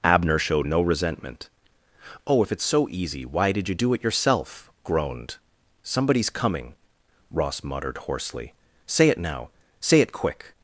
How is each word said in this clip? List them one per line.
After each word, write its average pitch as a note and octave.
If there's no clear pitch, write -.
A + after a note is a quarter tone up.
Abner E2+
showed D2+
no D#2+
resentment. E2
"Oh, B2+
if F#2
it's F#2
so D3
easy, D2
why F#2+
did G2+
you F#2+
do A#2+
it -
yourself?" -
groaned. C#2
"Somebody's C3
coming," C#2+
Ross D2
muttered, C#2
hoarsely. B1+
"Say D#3+
it -
now. D#2
Say D#3+
it -
quick." -